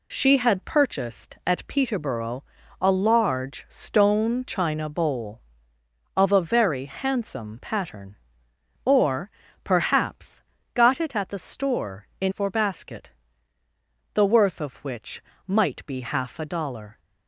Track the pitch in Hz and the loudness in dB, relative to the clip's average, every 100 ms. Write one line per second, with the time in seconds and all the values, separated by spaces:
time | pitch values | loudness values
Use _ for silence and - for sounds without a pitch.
0 | _ - 262 269 240 190 - 302 285 - | _ 0 4 4 4 0 0 2 2 0
1 | 120 - - - - 180 - 277 262 196 | -6 -8 -12 -6 -2 -2 -2 -2 -2 -2
2 | 147 117 113 127 _ _ - - 190 190 | -2 -2 -4 -6 _ _ -20 0 2 2
3 | 208 233 196 131 135 - - - - 214 | 2 2 2 -2 -4 -10 -14 -14 0 4
4 | 202 214 220 247 247 - 165 156 156 151 | 4 4 0 -2 -4 -2 -2 -2 -4 -2
5 | 160 127 107 110 _ _ _ _ _ _ | 0 0 -6 -10 _ _ _ _ _ _
6 | _ - 190 196 170 240 202 135 139 - | _ 2 4 4 4 2 2 0 -6 -6
7 | 269 262 - 131 107 110 - 220 180 101 | -2 -2 -4 -8 -10 -12 -6 -4 -4 -10
8 | 98 - _ _ _ _ _ _ 254 277 | -14 -18 _ _ _ _ _ _ 2 4
9 | 156 131 196 _ _ _ - 180 - 269 | 4 0 -6 _ _ _ 0 2 4 0
10 | 131 - - - _ _ _ - 240 262 | 0 -8 -18 -20 _ _ _ 4 4 4
11 | 320 214 190 196 - - 277 220 107 95 | -2 -2 -4 -8 -8 -4 -2 0 -2 -8
12 | _ _ 190 - 196 220 208 - - 117 | _ _ -4 -2 -2 0 -2 -4 -12 -14
13 | - _ _ _ _ _ _ _ _ _ | -16 _ _ _ _ _ _ _ _ _
14 | _ - 202 226 196 - 147 - 143 120 | _ 0 4 6 4 0 -8 -6 -8 -8
15 | - - _ _ - 202 170 - - 131 | -8 -12 _ _ -2 0 0 -2 -8 -6
16 | 120 143 127 - 147 175 147 117 107 - | -4 -4 -4 -8 -6 -4 -4 -6 -12 -20
17 | _ _ | _ _